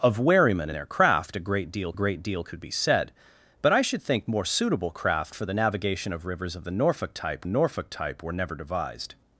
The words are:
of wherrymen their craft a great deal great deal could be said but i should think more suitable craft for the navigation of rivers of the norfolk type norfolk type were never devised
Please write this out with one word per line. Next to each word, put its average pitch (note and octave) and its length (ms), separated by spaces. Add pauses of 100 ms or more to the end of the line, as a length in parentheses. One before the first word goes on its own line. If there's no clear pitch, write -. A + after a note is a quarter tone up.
of A2+ 160
wherrymen A#2+ 560
their D2 120
craft G#2+ 500
a F#2+ 40
great F#2 300
deal F#2 220
great G2 300
deal F2+ 220
could D#2+ 180
be D2+ 100
said - 420 (500)
but D3+ 100
i A#3 80
should B3 220
think A#2+ 260
more G#2+ 160
suitable A2+ 460
craft D#2+ 440
for G#2+ 120
the F#2+ 80
navigation G2+ 580
of E2 140
rivers F2+ 280
of E2 100
the F2 60
norfolk G#2+ 440
type D#2 320
norfolk G#2+ 460
type D2 340
were E2 100
never F2 220
devised D2 600 (240)